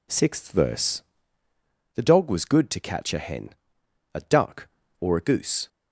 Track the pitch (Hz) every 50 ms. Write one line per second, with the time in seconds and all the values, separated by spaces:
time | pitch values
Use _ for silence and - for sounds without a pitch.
0 | _ _ - - 156 151 - - - - - - 73 60 57 - - - - -
1 | _ _ _ _ _ _ _ _ _ _ _ _ _ _ _ _ _ _ _ -
2 | 113 143 160 190 180 147 98 82 - - 143 156 147 - - 92 - - 90 -
3 | - - - 78 - - 73 57 52 50 - _ _ _ _ _ _ _ _ _
4 | _ _ _ - - _ - 147 - - - - - _ _ _ _ _ _ _
5 | 87 90 87 85 - - 135 - - - - - - _ _ _ _ _